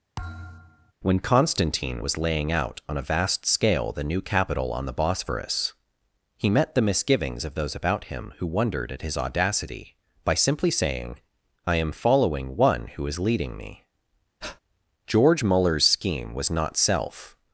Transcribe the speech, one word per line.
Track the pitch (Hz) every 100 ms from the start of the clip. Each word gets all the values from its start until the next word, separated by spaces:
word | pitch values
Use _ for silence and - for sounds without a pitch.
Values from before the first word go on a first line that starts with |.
| _ - 87 87 87 - - _ _ _
When | 95 92
Constantine | - 123 160 - 82 - 65 62
was | 69 -
laying | 82 80 76
out | 82 62 - -
on | 73
a | 67
vast | 80 92 - -
scale | - 110 80 55
the | 73
new | 73 90
capital | - 98 95 71 64
on | 58
the | 67
Bosphorus, | 64 78 92 - 58 - - - _ _ _ _ _ _ _
he | 107
met | 113 156
the | -
misgivings | 107 - - 131 71 60 73
of |
those | 69 73
about | - 87 104 -
him | 62 76 -
who | 85
wondered | 87 117 71 58
at | 65
his | 80 73
audacity, | 65 82 95 - - 55 - _ _ _ -
by |
simply | 82 - 151 175
saying, | - 78 64 60 62 _ _ _ _ -
"I | 82
am | 80
following | - 117 139 104 71 65 73
One | 131 65 57
who | - 71
is | 80
leading | 98 113 67 55
me." | 52 - _ _ _ _ _ _ - - _ _ _ _ -
George | 110 139 170
Muller's | 104 92 90 78
scheme | - - 101 71 57
was | 60 -
not | 82 78 -
self | - 90 - - - _ _